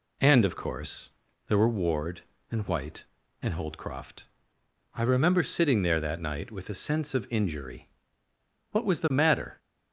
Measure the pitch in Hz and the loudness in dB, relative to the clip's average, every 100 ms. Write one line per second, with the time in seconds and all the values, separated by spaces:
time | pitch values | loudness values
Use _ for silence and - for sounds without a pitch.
0 | _ _ 139 139 98 - - 64 76 - | _ _ 4 6 4 0 -6 -6 -8 -10
1 | - _ _ _ _ 104 117 110 85 76 | -14 _ _ _ _ 2 2 2 0 0
2 | 78 87 _ _ _ 113 101 80 71 - | -2 -8 _ _ _ -6 -2 -2 -4 -12
3 | - _ _ _ 117 82 78 - - 67 | -20 _ _ _ -4 -2 -4 -6 -8 -8
4 | 69 - - _ _ _ _ _ _ - | -10 -20 -20 _ _ _ _ _ _ -2
5 | 117 127 160 185 147 - 160 113 90 82 | 2 4 4 2 0 0 2 4 2 2
6 | 76 82 78 73 98 101 92 98 - 156 | 0 -4 -4 -4 -6 -10 -8 -8 -2 -2
7 | 147 127 - 113 98 76 64 64 - _ | -2 -4 -2 -2 0 -2 -8 -14 -16 _
8 | _ _ _ _ _ _ _ 220 233 165 | _ _ _ _ _ _ _ -2 0 0
9 | 135 135 160 98 - - _ _ _ | 2 2 4 2 -2 -14 _ _ _